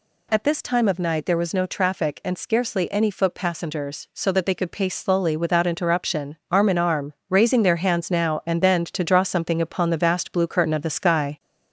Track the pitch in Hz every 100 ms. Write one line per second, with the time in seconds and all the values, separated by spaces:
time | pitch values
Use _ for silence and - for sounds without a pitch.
0 | _ _ _ 220 - 311 - 240 220 180
1 | 170 160 - 170 170 190 185 - 185 190
2 | 151 - 185 185 - 226 240 196 175 208
3 | 214 - 185 - 175 170 156 151 143 147
4 | - - 202 185 180 185 175 - 190 -
5 | - 190 175 156 170 175 175 170 170 175
6 | - 151 143 156 _ 190 208 175 175 156
7 | 143 - _ 190 226 247 196 170 185 175
8 | - 170 170 156 - 170 185 180 170 -
9 | 165 185 190 175 165 165 165 - 170 160
10 | 170 175 - 175 170 - 160 156 156 -
11 | 180 160 143 147 _ _ _